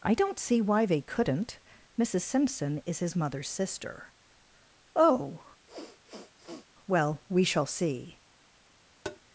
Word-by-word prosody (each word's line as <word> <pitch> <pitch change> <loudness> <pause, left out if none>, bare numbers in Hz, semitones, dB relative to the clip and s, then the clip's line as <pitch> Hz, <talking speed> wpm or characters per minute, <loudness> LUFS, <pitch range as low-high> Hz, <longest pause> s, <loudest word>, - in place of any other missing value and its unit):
"I - - +4
don't 395 0 0
see 240 -2 +2
why 210 +1 +3
they 160 -6 +2
couldn't. 235 - -2 0.4
Missus 230 -6 0
Simpson 245 - 0
is 170 -2 -3
his 175 -1 -3
mother's 145 -5 -3
sister" 190 - -6 0.8
"Oh, 320 -5 +4 1.5
well, 150 -5 +1
we 185 0 +4
shall 155 -5 +2
see. 145 -6 -4
185 Hz, 110 wpm, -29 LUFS, 150-235 Hz, 1.5 s, I